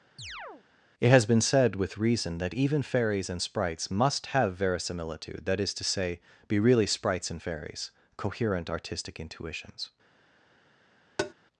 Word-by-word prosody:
It 120 - +5
has 130 -5 +9
been 115 -2 +5
said 125 -4 +5
with 95 0 -4
reason 110 -7 0
that 90 +2 -4
even 140 +3 +2
fairies 110 -7 0
and 90 -1 -5
sprites 85 -2 -2
must 135 +9 +1
have 130 -9 +2
verisimilitude, 90 -3 -4
that 95 +1 0
is 100 -4 0
to - - -7
say, 90 -3 -1 0.3
be 105 -1 +1
really 115 -1 +6
sprites - - -1
and - - -10
fairies, - - -7 0.3
coherent 95 -8 -3
artistic - - -7
intuitions. 80 0 -10
100 Hz, 135 wpm, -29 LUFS, 90-120 Hz, 0.3 s, has